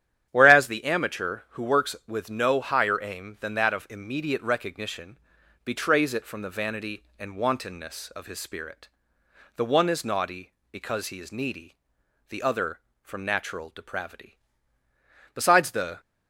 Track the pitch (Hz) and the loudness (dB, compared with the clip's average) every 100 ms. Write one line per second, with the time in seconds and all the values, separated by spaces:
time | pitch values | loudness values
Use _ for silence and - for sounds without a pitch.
0 | _ _ _ 123 139 143 127 110 135 175 | _ _ _ 8 12 12 8 -6 -2 0
1 | 117 - 90 110 - - 117 139 - - | -2 -4 -6 -6 -12 -8 2 2 2 -10
2 | - 110 101 110 123 135 127 135 107 104 | -8 -8 -6 0 2 0 0 2 2 0
3 | 104 90 98 107 107 110 110 101 - 104 | -4 -10 -14 -10 -6 0 0 0 -8 -14
4 | 101 139 156 127 110 117 98 87 107 - | -8 -6 -4 -4 -2 -2 -2 -10 -10 -10
5 | 87 127 _ _ _ _ - 120 - 151 | -16 -20 _ _ _ _ -8 -6 2 2
6 | 151 117 - 107 101 101 107 107 107 104 | 2 -4 -8 -10 -8 -6 -6 -6 -10 -12
7 | _ _ 101 98 120 127 98 87 80 - | _ _ -14 -4 -2 -2 -6 -12 -14 -14
8 | - - 90 90 - 87 80 - - _ | -14 -14 -12 -14 -10 -12 -12 -16 -20 _
9 | _ _ _ _ - - 117 147 175 165 | _ _ _ _ -20 -6 0 2 2 -2
10 | 117 101 90 90 92 _ _ 101 - 113 | -2 -2 -2 -8 -18 _ _ -16 -6 -6
11 | - 95 82 110 135 90 82 _ _ _ | -6 -12 -12 -8 -8 -8 -18 _ _ _
12 | _ _ _ 104 131 113 85 82 _ _ | _ _ _ -4 -2 -2 -4 -8 _ _
13 | - 98 98 101 - 92 80 - - 95 | -14 -8 -2 -2 -4 -12 -12 -16 -10 -10
14 | 87 - - _ _ _ _ _ _ _ | -10 -16 -20 _ _ _ _ _ _ _
15 | _ _ - - 143 180 - 110 90 85 | _ _ -16 -2 6 6 6 -4 -6 -8
16 | _ _ | _ _